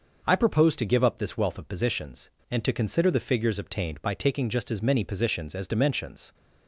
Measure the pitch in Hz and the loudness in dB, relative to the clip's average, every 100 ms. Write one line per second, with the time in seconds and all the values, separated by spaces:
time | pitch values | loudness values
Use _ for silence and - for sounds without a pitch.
0 | _ _ - 185 226 151 160 - 101 120 | _ _ 0 2 4 4 4 4 2 4
1 | 120 - 104 - 98 87 80 87 120 - | 2 0 -6 0 -2 -2 -8 -2 -2 -2
2 | 73 - - _ _ 120 - 120 110 - | -6 -10 -12 _ _ -2 -2 0 0 2
3 | 180 135 - 123 113 101 92 - 85 78 | 2 0 0 0 2 0 -4 -4 -4 -2
4 | 104 98 139 139 120 113 - 104 113 135 | -4 0 0 0 -2 -2 -2 -2 2 0
5 | 101 92 110 - 78 92 98 110 143 - | 0 0 0 -2 -6 -6 -2 2 2 0
6 | 71 - - _ _ _ | -8 -12 -14 _ _ _